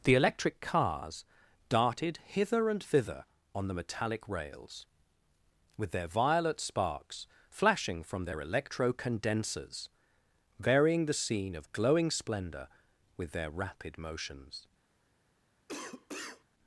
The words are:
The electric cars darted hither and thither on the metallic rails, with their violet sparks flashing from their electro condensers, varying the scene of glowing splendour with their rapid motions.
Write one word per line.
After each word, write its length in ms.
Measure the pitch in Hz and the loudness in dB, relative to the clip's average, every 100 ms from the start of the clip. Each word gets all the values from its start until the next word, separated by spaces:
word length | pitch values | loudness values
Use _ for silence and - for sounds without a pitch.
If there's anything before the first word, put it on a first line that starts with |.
The 120 | - | 8
electric 460 | 127 170 - 156 - | 6 6 2 -4 -2
cars 640 | - 170 110 73 78 - - _ _ _ _ | 0 2 2 0 -8 -12 -16 _ _ _ _
darted 480 | 113 120 113 165 156 | 4 4 2 -4 -6
hither 440 | - - 202 233 220 | -6 -2 0 2 2
and 140 | 208 | -2
thither 420 | - 147 98 67 - _ _ | 2 2 2 -8 -14 _ _
on 140 | 101 98 | -4 -2
the 80 | |
metallic 520 | 90 85 - 113 110 - | -2 -6 -4 -4 -4 -4
rails, 600 | 92 73 - 60 - - _ _ _ _ _ _ _ _ - | -6 -6 -10 -14 -16 -16 _ _ _ _ _ _ _ _ -6
with 140 | 101 | -4
their 160 | 95 85 | -2 0
violet 560 | 98 131 165 160 147 | 2 4 4 2 -2
sparks 640 | - - 90 71 - - - _ _ | -4 0 0 -2 -10 -16 -16 _ _
flashing 520 | - 202 196 - 85 | 2 4 4 -2 -6
from 220 | 78 98 | -4 -4
their 180 | 87 78 | -4 -6
electro 520 | 73 117 - - 123 | -2 -2 -2 0 0
condensers, 960 | - 131 113 110 107 110 - 67 - - _ _ _ _ _ _ - | 0 -4 -2 0 0 -2 -6 -8 -12 -14 _ _ _ _ _ _ -2
varying 480 | 107 139 156 170 151 | 4 6 6 4 2
the 60 | |
scene 440 | - - 107 95 82 | 0 0 0 0 -6
of 160 | - | -8
glowing 380 | - 117 165 165 | 0 4 6 4
splendour 580 | - - 104 90 69 65 - _ _ _ - | -2 -4 -4 -4 -8 -12 -18 _ _ _ -8
with 160 | 85 | -6
their 180 | 87 78 | -4 -4
rapid 480 | 80 95 - 82 73 | -4 -6 -6 -14 -10
motions. 720 | 80 80 - 69 67 - _ _ _ _ _ _ _ _ _ _ _ - - - _ - - - _ _ | -10 -8 -10 -12 -16 -18 _ _ _ _ _ _ _ _ _ _ _ -12 -12 -16 _ -12 -12 -14 _ _